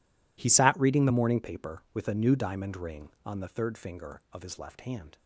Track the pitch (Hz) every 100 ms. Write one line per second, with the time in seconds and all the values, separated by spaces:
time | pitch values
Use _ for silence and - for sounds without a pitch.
0 | _ _ _ - 120 - 131 143 135 143
1 | 135 120 117 117 - 85 78 80 _ 110
2 | 104 107 117 135 98 95 98 95 87 76
3 | 76 _ 107 101 90 - 117 110 95 87
4 | 78 73 _ - 92 - 71 - 123 120
5 | 78 _